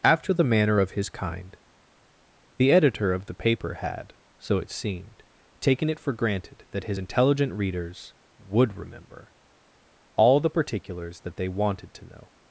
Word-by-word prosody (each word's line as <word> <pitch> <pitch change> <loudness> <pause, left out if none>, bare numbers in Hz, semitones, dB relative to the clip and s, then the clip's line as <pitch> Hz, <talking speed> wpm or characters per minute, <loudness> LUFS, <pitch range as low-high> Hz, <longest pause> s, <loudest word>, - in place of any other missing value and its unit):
After 165 +4 +5
the 170 -1 +3
manner 105 -5 +4
of 95 -1 +2
his 100 0 -3
kind, 95 +1 -8 1.0
the 130 +2 +5
editor 110 - +5
of 95 +2 -6
the - - -9
paper 115 +4 -1
had, - - -8 0.2
so - - -1
it - - -6
seemed, 100 +3 -7 0.4
taken 135 +4 +2
it 155 0 -2
for 140 - -2
granted 115 -5 -4
that 100 - -5
his 100 -3 -4
intelligent 130 +8 +2
readers 90 -4 -6 0.2
"would 110 +2 +2
remember" - - -16 0.8
all 130 +4 +7
the 165 - +1
particulars 90 - -5
that 90 - -11
they 95 0 -3
wanted 100 +1 -3
to - - -17
know. - - -22
105 Hz, 160 wpm, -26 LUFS, 95-130 Hz, 1.0 s, all